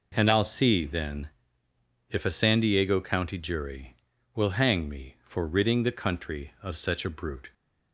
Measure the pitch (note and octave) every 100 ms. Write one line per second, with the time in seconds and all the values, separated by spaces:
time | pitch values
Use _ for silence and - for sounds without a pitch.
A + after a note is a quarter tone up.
0 | _ A2 G#2+ A2 G2+ - C3 G2 D2 D#2+
1 | D2+ D2 D2 _ _ _ _ _ _ _
2 | _ G#2 F#2+ F2+ A2 A2+ A2 G2 G2 F#2+
3 | - F#2 F2 F#2+ D#2+ E2 C#2+ C2+ C2 _
4 | _ _ _ - G#2 F#2+ C3 F#2+ D2+ C#2+
5 | C2 _ _ - D#2+ F#2 G#2 A#2+ A#2 -
6 | G2+ F2 - D2 C#2+ _ G2 D#2+ - E2+
7 | F#2+ D#2 D#2+ C2+ - _ _ _ _